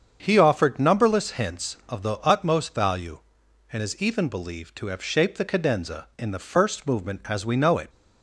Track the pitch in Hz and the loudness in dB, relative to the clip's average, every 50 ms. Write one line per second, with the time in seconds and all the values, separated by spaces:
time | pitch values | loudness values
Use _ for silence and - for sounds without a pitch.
0 | _ _ _ _ - - 208 208 165 151 143 - 165 139 - - 135 156 196 202 | _ _ _ _ 0 4 6 8 8 6 6 4 2 2 2 2 4 4 4 6
1 | 240 220 214 214 - - - - 113 87 87 90 - - - - _ - - 101 | 4 4 4 2 -2 -4 -4 -4 -4 -4 -4 -8 -10 -10 -10 -12 _ -10 -10 -4
2 | 92 110 107 - - 151 156 156 - 156 160 160 - - _ 120 104 95 92 92 | -4 -4 -4 0 2 2 2 4 2 0 0 0 -2 -4 _ 0 0 0 0 -2
3 | 87 85 78 - _ _ _ _ _ _ _ _ _ _ - 110 107 98 - - | -6 -10 -12 -16 _ _ _ _ _ _ _ _ _ _ -6 -4 -4 -4 -4 -2
4 | 196 226 226 226 180 131 110 95 87 87 85 82 82 - _ - 113 101 92 - | -4 -2 0 -2 -4 -2 -4 -6 -8 -8 -10 -10 -12 -14 _ -10 -8 -8 -8 -8
5 | - - - 156 165 202 202 - 196 - - 180 160 151 117 95 82 - 80 76 | -8 -2 0 0 0 0 -2 -6 -6 -4 -4 -2 0 0 -2 -2 -4 -8 -10 -12
6 | - _ _ - 123 110 95 90 - - - 170 196 214 - - - 143 127 107 | -14 _ _ -8 -8 -8 -6 -8 -10 0 2 2 2 2 -2 -6 -4 -2 -2 -2
7 | 87 101 98 92 - - 107 101 98 113 120 127 147 165 170 98 78 - _ _ | -2 -6 -8 -8 -6 -6 -6 -4 -2 -2 0 2 2 2 2 0 -2 -10 _ _
8 | _ _ _ _ | _ _ _ _